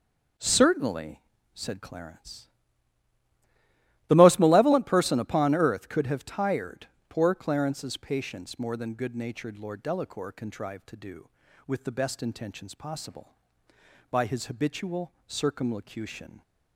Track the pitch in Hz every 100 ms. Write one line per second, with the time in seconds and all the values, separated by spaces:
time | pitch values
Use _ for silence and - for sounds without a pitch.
0 | _ _ _ _ - - 285 349 131 82
1 | 78 - _ _ _ - - 95 - 90
2 | 82 80 - - _ _ _ _ _ _
3 | _ _ _ _ _ _ _ _ _ _
4 | _ 156 180 - 160 175 277 233 - 185
5 | - 131 110 165 143 156 156 95 - 160
6 | 135 139 - - 202 156 90 - - _
7 | _ - 170 185 - 143 139 139 135 -
8 | - 139 - 107 90 - 120 117 113 110
9 | 127 120 117 117 117 104 107 104 143 180
10 | 135 - 95 - 110 - 101 98 - 107
11 | 104 85 - _ _ _ - 135 - 120
12 | 131 - 120 - 107 - 101 - 147 156
13 | - 76 - _ _ _ _ _ _ _
14 | _ 123 117 123 - 117 147 - 190 175
15 | 175 _ _ - 147 - 123 110 - 113
16 | 110 - 80 107 _ _ _